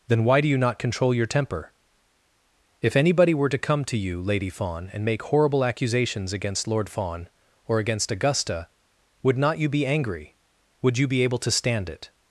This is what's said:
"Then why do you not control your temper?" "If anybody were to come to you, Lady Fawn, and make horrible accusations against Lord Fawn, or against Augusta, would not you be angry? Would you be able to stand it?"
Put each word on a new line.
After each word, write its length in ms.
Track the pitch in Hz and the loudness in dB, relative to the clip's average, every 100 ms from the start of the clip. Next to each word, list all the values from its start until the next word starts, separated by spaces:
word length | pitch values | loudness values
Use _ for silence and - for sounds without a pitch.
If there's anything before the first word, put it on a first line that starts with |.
| - | 2
"Then 160 | 117 | 2
why 180 | 113 139 | 4 4
do 60 | 151 | 4
you 100 | 135 | 2
not 220 | 123 120 | 2 0
control 340 | 123 - 127 | -4 0 2
your 120 | 123 | 2
temper?" 480 | 113 143 135 82 - _ _ _ _ _ _ _ _ _ _ _ | 2 0 -2 -6 -8 _ _ _ _ _ _ _ _ _ _ _
"If 140 | 117 | 0
anybody 380 | 139 160 175 170 | 4 4 6 4
were 160 | 156 139 | 4 0
to 80 | 135 | 0
come 280 | - 147 | 0 -2
to 120 | 131 113 | 0 -2
you, 240 | 95 87 | -2 -2
Lady 280 | 92 104 95 | -2 -2 -2
Fawn, 400 | - 95 82 92 | -4 -6 -6 -8
and 100 | 104 | -4
make 200 | 107 110 | -2 -2
horrible 420 | - 147 147 139 | 0 2 2 2
accusations 680 | 123 - 123 123 123 107 95 | 0 -2 -2 0 0 -4 -6
against 340 | 98 101 95 - | -4 -4 -4 -2
Lord 220 | 110 98 | -2 -2
Fawn, 400 | - 92 85 87 _ _ _ - | -4 -6 -6 -12 _ _ _ -2
or 120 | 113 | 0
against 320 | 107 110 - | 0 -2 -4
Augusta, 560 | 101 135 139 - 85 82 _ _ _ _ _ | -2 0 0 -4 -6 -10 _ _ _ _ _
would 140 | 127 127 | 0 2
not 200 | 143 160 | 0 0
you 120 | 151 | -2
be 160 | 147 | 0
angry? 500 | 135 156 123 82 76 _ _ _ _ _ | 0 0 -2 -6 -12 _ _ _ _ _
Would 160 | 127 120 | 0 2
you 100 | 139 | 2
be 160 | 127 | 2
able 140 | 123 120 | 2 0
to 120 | - | -2
stand 380 | - 127 113 85 | 0 0 -2 -4
it?" 220 | 73 - _ _ | -10 -16 _ _